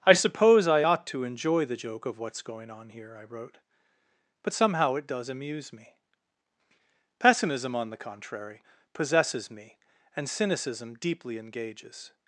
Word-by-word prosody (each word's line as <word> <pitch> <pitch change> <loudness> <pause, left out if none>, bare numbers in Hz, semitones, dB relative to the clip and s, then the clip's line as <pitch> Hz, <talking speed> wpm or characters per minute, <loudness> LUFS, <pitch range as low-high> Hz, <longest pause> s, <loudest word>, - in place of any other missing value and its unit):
"I 190 - +11
suppose 215 +1 +6
I 155 -2 +5
ought 165 +2 +3
to 130 -2 -6
enjoy 155 +7 -1
the 125 - -6
joke 115 -1 -11
of - - -7
what's 115 -1 -8
going 115 -1 -14
on 110 0 -17
here," 110 0 -18
I 105 - -18
wrote, 115 +3 -15 0.9
"but - - -4
somehow 165 - +2
it 145 +1 -6
does 125 -1 -7
amuse 140 +2 -9
me. 115 0 -23 1.2
Pessimism 140 - +3
on 120 -2 -4
the 110 - -13
contrary 105 +1 -13 0.3
possesses 160 -4 0
me 110 0 -20 0.4
and 145 -2 -5
cynicism 120 - -3
deeply 125 -4 -6
engages. 110 0 -12
125 Hz, 150 wpm, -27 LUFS, 115-160 Hz, 1.2 s, I